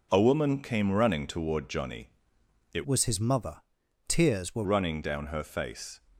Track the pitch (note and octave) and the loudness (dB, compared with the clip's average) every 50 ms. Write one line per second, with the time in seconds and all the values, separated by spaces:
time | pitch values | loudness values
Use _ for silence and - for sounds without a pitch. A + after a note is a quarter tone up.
0 | _ _ F#2+ G2 G#2+ B2 C#3 D#3 D3+ C#3 C#3 C#3 C3+ - A#2 G#2+ G#2 G2 G2 G2+ | _ _ 4 6 6 6 4 4 2 0 -2 -2 -4 -4 -2 0 0 2 2 4
1 | A#2 A#2 F2 D2 C#2+ C#2+ - E2+ D#2+ D#2+ D#2 D#2 C#2 - - D#2+ C#2 B1+ A#1+ A1+ | 2 2 2 0 -4 -6 -6 -4 -2 -2 -2 -2 -4 -4 -6 -6 -6 -6 -10 -12
2 | A1+ _ _ _ _ _ _ _ _ _ _ _ _ _ - F2 D2 C#3 C3+ B2 | -14 _ _ _ _ _ _ _ _ _ _ _ _ _ -8 -6 -2 0 0 0
3 | - - A2+ F2 A2 A#2+ C3+ B2 - E2+ D#2 - _ _ _ _ _ _ _ _ | 0 0 0 0 0 0 0 0 -2 -6 -12 -12 _ _ _ _ _ _ _ _
4 | _ - - E3 E3+ D3+ A2 F#2+ F2+ - - A#2 G#2+ F#2 G#2 G2+ F#2 E2+ D#2 D#2 | _ 0 2 4 4 4 2 0 -4 -6 -6 -4 0 2 2 2 2 0 -2 -4
5 | D2+ D#2+ D2 C#2+ D2 C#2 D#2 D#2 D2 - - F2 C#2+ A#1+ A1+ - - - - - | -4 -4 -4 -4 -6 -6 -6 -6 -6 -4 -6 -6 -6 -6 -8 -12 -14 -14 -14 -18
6 | _ _ _ | _ _ _